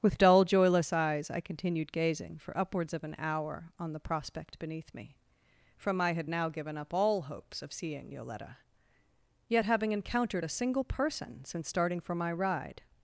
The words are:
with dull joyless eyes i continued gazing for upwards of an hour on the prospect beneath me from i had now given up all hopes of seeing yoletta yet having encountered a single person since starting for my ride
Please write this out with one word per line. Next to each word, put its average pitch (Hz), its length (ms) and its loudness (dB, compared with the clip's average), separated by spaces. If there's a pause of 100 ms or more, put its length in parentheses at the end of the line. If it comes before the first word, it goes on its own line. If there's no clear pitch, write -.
with 208 160 4
dull 185 280 10
joyless 180 460 6
eyes 156 380 0
i - 120 -4
continued 165 500 -4
gazing 165 480 -2
for - 180 -8
upwards 180 360 -2
of 160 100 -6
an 156 160 -10
hour 156 580 -4
on 165 160 -6
the 156 60 -8
prospect - 580 -6
beneath 160 380 -10
me - 200 -14 (600)
from 185 240 -2
i 175 120 2
had 160 160 -4
now 165 220 -2
given 151 280 -6
up 147 160 -8
all 196 300 2
hopes - 380 -10
of 139 120 -12
seeing 147 360 -8
yoletta 120 480 -10 (920)
yet 226 160 4
having 214 280 2
encountered 233 540 0
a - 60 -6
single 254 340 -2
person 254 640 -4
since 165 240 -8
starting 175 320 0
for - 120 -8
my 170 200 -2
ride 170 480 -4 (220)